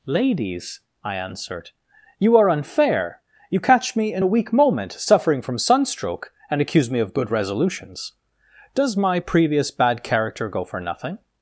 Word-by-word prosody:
"Ladies," 110 Hz, -, -2 dB, 0.2 s
I 100 Hz, -1 st, -5 dB
answered, 95 Hz, +1 st, -9 dB, 0.5 s
"you 225 Hz, +4 st, +4 dB
are 215 Hz, -4 st, +7 dB
unfair. 175 Hz, -, 0 dB, 0.3 s
You 190 Hz, -, +1 dB
catch 255 Hz, +3 st, +3 dB
me 220 Hz, -1 st, -1 dB
in 190 Hz, -, -2 dB
a 190 Hz, -, +3 dB
weak 225 Hz, +3 st, 0 dB
moment, 280 Hz, 0 st, +3 dB
suffering 165 Hz, -10 st, +3 dB
from 120 Hz, -1 st, -6 dB
sunstroke, 255 Hz, +1 st, 0 dB, 0.2 s
and 150 Hz, -1 st, -1 dB
accuse 145 Hz, -4 st, +2 dB
me 125 Hz, -2 st, -2 dB
of 110 Hz, -4 st, -2 dB
good 125 Hz, -5 st, -3 dB
resolutions. 110 Hz, -, -3 dB, 0.6 s
Does 270 Hz, -4 st, +1 dB
my 190 Hz, -3 st, +1 dB
previous 160 Hz, -5 st, +1 dB
bad 120 Hz, -1 st, +1 dB
character 110 Hz, -1 st, -2 dB
go -, -, -4 dB
for -, -, -9 dB
nothing? -, -, -8 dB
170 Hz, 160 wpm, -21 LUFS, -, 0.6 s, are